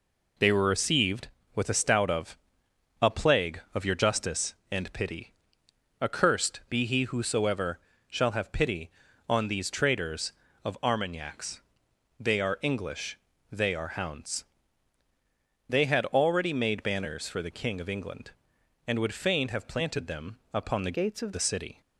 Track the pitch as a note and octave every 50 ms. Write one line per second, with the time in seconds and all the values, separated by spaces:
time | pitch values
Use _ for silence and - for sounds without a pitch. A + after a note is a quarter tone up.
0 | _ _ _ _ _ _ _ _ G#2 G2+ G#2 G2 G2 G2 G2 - - - E3 C#3+
1 | A2 F#2 G2 A#2+ - - _ _ _ _ _ A2 G2 - G#2 - - - A2+ G#2
2 | G2+ F2+ E2+ E2 E2 - - _ _ _ _ _ _ _ _ _ _ _ _ _
3 | A#2+ A2 - - - D#3 C#3+ G#2+ F2 E2+ D#2+ - - _ _ G#2 F#2 F#2+ F#2 -
4 | A2 G#2+ - - - F#2 D#2 - - - - _ _ _ G2+ F#2+ F#2 - - -
5 | G2 - E2 E2 - - _ _ _ _ _ _ _ _ _ _ _ _ _ _
6 | - C#3 - - - F3 B2 F#2 - - - - - _ A#2+ A#2+ B2 G#2+ B2+ B2+
7 | B2+ A#2+ - A#2+ A2+ - - A2+ G#2+ G#2 G2+ F#2+ F#2+ F2 E2+ - _ _ _ _
8 | _ _ - - B2+ A#2+ G#2+ A2+ G2 - - - D#3 C3+ G2 D#2+ E2 - _ _
9 | _ _ _ _ _ - A#2 A2+ G#2+ G#2 G#2+ G2 F#2 - - - C#3+ C#3 C3 G2+
10 | E2+ D#2+ D#2 D#2 - - _ _ _ _ _ _ _ G#2+ F#2+ - - B2 A#2 A2
11 | G2+ F2+ E2+ D#2+ D2+ D2 - - - - - - _ _ _ _ _ _ _ _
12 | _ _ _ _ A2 A#2 G#2+ G2+ G2 F#2+ G2 - - D3 C#3 A2+ F#2 D#2 C#2+ -
13 | - - - _ _ _ _ _ _ _ G#2+ G2+ G#2+ G2+ F2+ D#2+ D#2+ - - A2
14 | F#2 D#2+ D2 C#2+ - - - - - _ _ _ _ _ _ _ _ _ _ _
15 | _ _ _ _ _ _ _ _ _ _ _ _ _ - C3 C3+ D3+ C3 D3 C3
16 | A2+ - - C3+ D3 E3 E3+ F3+ F3+ F3+ D3+ B2+ A#2 A2 G#2+ G2 - G#2+ G2 G2
17 | F#2 D#2 D2+ D2+ - - - - E2+ E2+ - - - A#2+ G2+ F2 F2 F2+ G2 G2+
18 | F2 F2 - - - - - _ _ _ _ _ _ _ _ _ _ - A#2 A2+
19 | A2 A2 - - - F#3 F#3+ D#3 C3 B2+ A#2+ A2+ - - - - E3 D#3+ - -
20 | - - D#2+ D2+ D#2 E2+ A2 _ _ _ - G#2+ - - - G#2 F#2+ F2+ E2+ E3+
21 | F#3 G#3+ - - A#3 G#3 F#3+ - - - - F2+ - - - _ _ _ _